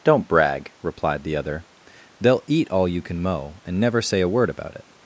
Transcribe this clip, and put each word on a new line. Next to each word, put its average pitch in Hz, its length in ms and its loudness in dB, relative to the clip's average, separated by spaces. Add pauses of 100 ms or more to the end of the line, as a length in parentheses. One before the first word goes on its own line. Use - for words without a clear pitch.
"Don't 139 240 4
brag," 71 540 2
replied 76 420 -4
the 76 120 -4
other; 76 300 -6 (540)
"they'll 123 280 2
eat 156 220 0
all 92 180 2
you 87 140 -2
can 85 200 -8
mow 82 440 -6
and 90 140 -4
never 117 220 2
say 101 200 0
a 90 80 2
word 110 200 2
about - 260 -10
it." - 100 -20 (200)